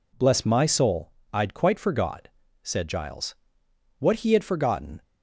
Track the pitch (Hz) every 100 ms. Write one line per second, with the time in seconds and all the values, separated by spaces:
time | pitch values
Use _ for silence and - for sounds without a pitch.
0 | _ - 127 123 110 117 156 - 123 85
1 | - _ _ 101 104 - 175 214 208 123
2 | 85 - - _ _ _ - 101 80 90
3 | 76 65 - - _ _ _ _ _ _
4 | 143 226 220 220 - 175 135 85 69 80
5 | _ _